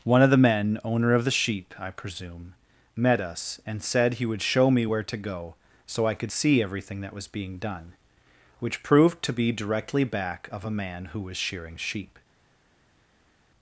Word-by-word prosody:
One 125 +3 +7
of 135 - +7
the 140 - +8
men, 110 -4 +5
owner 115 +1 +2
of 120 0 +3
the 135 - +1
sheep, 100 -7 0
I 95 - -8
presume, 90 -2 -12 0.4
met 120 -1 +3
us 85 -10 -7
and 110 -1 -7
said 120 -1 +2
he 120 +1 -3
would 110 -4 -4
show 130 +1 +4
me 120 -3 +3
where 110 0 -1
to 105 +4 -7
go 90 -5 -9 0.3
so 115 -1 -1
I 110 - 0
could 115 0 -7
see 145 +2 +4
everything 100 -1 -6
that 100 +2 -10
was 100 -1 -9
being 95 -3 -9
done, 90 -3 -9 0.6
which 120 -1 -5
proved 170 +3 +6
to - - -1
be 120 -1 +1
directly 110 +5 -1
back 95 -7 -6
of 105 0 -10
a 110 - -5
man 95 -3 -6
who 110 - -6
was 95 -2 -9
shearing 85 -4 -5
sheep. 100 +1 -6
110 Hz, 190 wpm, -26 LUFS, 95-120 Hz, 0.6 s, the